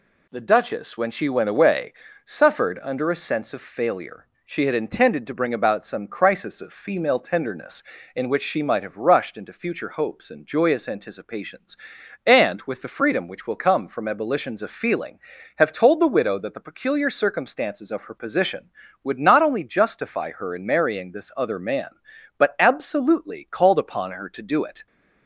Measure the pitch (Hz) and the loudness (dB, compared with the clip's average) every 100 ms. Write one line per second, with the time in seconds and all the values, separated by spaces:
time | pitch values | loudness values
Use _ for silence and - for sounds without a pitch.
0 | _ _ _ 123 110 226 - - - - | _ _ _ -14 2 2 2 -8 -8 -6
1 | 117 - 147 127 107 110 156 71 62 _ | -6 -2 0 2 2 6 6 4 -4 _
2 | - - - - 302 302 98 92 - 135 | -20 -20 -8 4 4 4 -2 -2 -8 -4
3 | 156 170 - 120 - 131 - - 117 95 | -2 -2 -2 -4 -4 -14 -12 -4 -4 -4
4 | 76 - _ _ _ - 139 120 110 - | -10 -16 _ _ _ 0 0 0 -2 2
5 | 131 156 113 123 123 117 110 107 - 113 | 2 2 -6 -4 -2 2 2 2 -2 -8
6 | 101 - 185 190 104 - 92 - - 190 | -8 2 4 4 -6 -12 -14 -12 -6 -4
7 | 156 127 - 175 127 90 - - - - | 0 -2 0 -2 -2 -6 -6 -8 -8 -20
8 | - - 120 135 - 160 147 107 95 95 | -10 -6 -2 -2 -2 -4 0 0 -2 -2
9 | 139 156 - 113 90 - 175 170 101 - | 4 4 2 -14 -16 -10 -10 -8 -10 -4
10 | 143 - - 76 76 147 165 131 - 101 | -4 -6 -16 -16 -4 0 2 2 -2 -8
11 | 113 101 - 113 98 - - - - - | -8 -12 -10 -10 -10 -14 -12 -12 -12 -20
12 | - - - 254 123 98 - 127 - - | -20 -2 6 6 6 0 -8 -8 -8 -2
13 | 285 131 87 95 - 104 180 175 95 - | 0 0 -4 -10 -8 0 2 2 -2 -8
14 | 107 104 110 143 135 107 104 - 233 190 | -6 -4 -2 -4 -4 -8 -10 -4 -2 -2
15 | - _ - - - - 156 - 262 311 | -4 _ -20 -20 -20 0 2 6 6 6
16 | 320 196 110 98 101 - - - 254 294 | 4 4 2 0 -4 -10 -16 -6 -2 0
17 | 285 - 202 170 127 - 110 - 98 104 | -2 0 -2 -2 -8 -6 -6 -6 -8 -8
18 | - - 117 139 190 - _ - - _ | -8 -12 -4 0 -2 -4 _ -20 -20 _
19 | 131 127 156 262 311 240 131 175 220 - | -6 2 6 6 4 0 -2 0 2 0
20 | 127 98 82 - 95 87 98 156 147 101 | -6 -6 -6 -6 -6 -6 0 0 0 -2
21 | 92 101 - - 120 95 98 131 - _ | -8 -12 -10 -6 -4 -4 -4 -4 -6 _
22 | - - - _ 143 - 196 285 - 294 | -20 -20 -20 _ 0 6 4 4 -4 0
23 | 262 330 - 78 - - 185 170 - 107 | 2 2 0 -12 -12 4 4 4 0 -6
24 | 92 92 98 - 104 147 - - - _ | -6 -8 -12 -12 -2 -2 -2 -8 -20 _
25 | _ _ | _ _